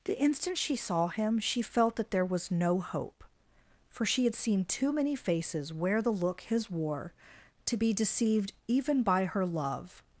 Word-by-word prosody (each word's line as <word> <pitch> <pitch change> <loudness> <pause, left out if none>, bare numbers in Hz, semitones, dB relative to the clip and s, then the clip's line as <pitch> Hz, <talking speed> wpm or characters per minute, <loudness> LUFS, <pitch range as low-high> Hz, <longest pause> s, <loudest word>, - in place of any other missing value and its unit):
The - - -1
instant 295 +6 +1
she 295 -3 +1
saw 175 -8 0
him 220 +4 0
she 230 +3 +1
felt 230 0 +2
that 225 -1 -4
there 185 -3 +2
was 180 -1 -3
no 175 0 +2
hope, 180 - -7 0.7
for 230 - -3
she 250 +4 +3
had 235 -2 +2
seen 205 -5 +1
too 270 +10 +1
many 290 -1 +1
faces 165 - -2
wear 185 +7 +1
the 235 - +1
look 180 -3 -1
his 225 -1 -1
wore 160 -1 -4 0.5
to 235 - +1
be 225 +1 +2
deceived 220 -1 +1
even 265 +2 +2
by 190 -2 +3
her 190 0 -1
love. 140 - -5
215 Hz, 180 wpm, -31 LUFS, 180-235 Hz, 0.7 s, she